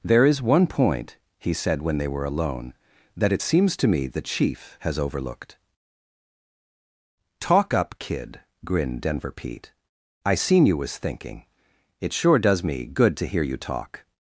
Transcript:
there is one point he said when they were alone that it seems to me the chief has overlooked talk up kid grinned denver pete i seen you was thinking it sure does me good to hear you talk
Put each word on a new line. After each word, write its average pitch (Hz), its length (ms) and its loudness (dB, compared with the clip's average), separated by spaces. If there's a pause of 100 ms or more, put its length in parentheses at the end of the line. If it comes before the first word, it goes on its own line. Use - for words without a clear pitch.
there 117 220 6
is 143 160 2
one 139 240 4
point 76 520 -2 (200)
he 87 160 -2
said 80 300 -2
when 78 160 0
they 71 80 -2
were 69 160 -4
alone 69 500 -4 (420)
that 98 160 2
it 95 120 0
seems 185 360 2
to 131 120 2
me 71 180 2
the - 140 -6
chief - 600 -4
has 78 160 -4
overlooked 69 600 -6 (1800)
talk 190 340 2
up - 240 -2
kid 60 400 -8 (260)
grinned 71 360 -2
denver 73 320 -4
pete - 400 -12 (520)
i 98 120 2
seen 185 300 6
you 85 100 4
was 69 200 -8
thinking 58 500 -10 (520)
it 87 140 -4
sure 165 260 4
does 98 240 2
me 67 240 -4
good 85 300 2
to 85 100 -4
hear 82 160 -2
you 65 140 -4
talk - 480 -10 (180)